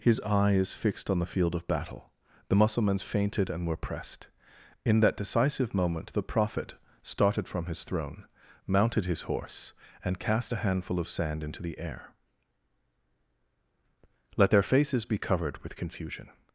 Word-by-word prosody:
His 115 -2 +5
eye 100 -1 +3
is 95 -1 +3
fixed 105 -2 -1
on 95 - +2
the 85 - -3
field 90 -3 +1
of 85 0 -4
battle: - - -4 0.4
the - - +4
Mussulmans 105 -1 +4
fainted 100 -1 0
and 85 0 -4
were 80 - -1
pressed: - - -6 0.6
in 110 0 +5
that 105 - +5
decisive 120 +4 +2
moment 85 -4 -1
the 105 - 0
prophet 110 +1 -2 0.3
started 100 -1 +1
from 85 -2 -4
his 85 -2 -2
throne, 85 +3 -6 0.4
mounted 105 +2 +3
his 90 -3 +1
horse, - - -6 0.3
and 95 0 -2
cast 110 +5 0
a 115 - -2
handful 95 -3 -1
of 85 - -3
sand 75 -1 -1
into 75 +3 -7
the 85 -2 -6
air: - - -9 2.2
"Let 100 - +6
their 100 -2 +6
faces 130 -4 +3
be 110 -3 -1
covered 85 -8 -2
with - - -11
confusion." - - -8
100 Hz, 160 wpm, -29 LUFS, 90-110 Hz, 2.2 s, Let